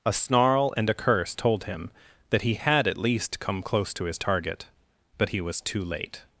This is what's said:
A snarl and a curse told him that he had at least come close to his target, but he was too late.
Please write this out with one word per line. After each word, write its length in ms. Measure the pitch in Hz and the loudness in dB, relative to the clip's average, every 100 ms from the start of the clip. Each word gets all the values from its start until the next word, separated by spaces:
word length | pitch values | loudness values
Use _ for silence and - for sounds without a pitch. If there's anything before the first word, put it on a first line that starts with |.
A 100 | 113 | 0
snarl 600 | - - 127 127 135 139 | -2 2 4 6 4 2
and 140 | - 110 | 0 0
a 60 | |
curse 400 | 107 - 104 87 | 2 4 2 2
told 300 | - 120 107 | 0 0 0
him 260 | - 87 90 _ - _ _ | -4 -10 -10 _ -20 _ _
that 100 | 110 | 0
he 140 | 120 | 0
had 320 | 107 - 151 101 | 0 2 2 2
at 100 | 90 | 0
least 420 | 113 117 - - | 0 0 -2 -6
come 220 | - 98 | -4 -4
close 320 | - 110 98 | 0 0 0
to 120 | - | -4
his 120 | 87 82 | -6 -4
target, 480 | - 95 80 - - _ _ _ _ - | 0 0 -2 -8 -14 _ _ _ _ -2
but 100 | 101 | -2
he 120 | 104 | 0
was 200 | 85 - | -4 -6
too 240 | - 107 | -6 -6
late. 380 | 87 80 - - - _ | -4 -6 -8 -14 -20 _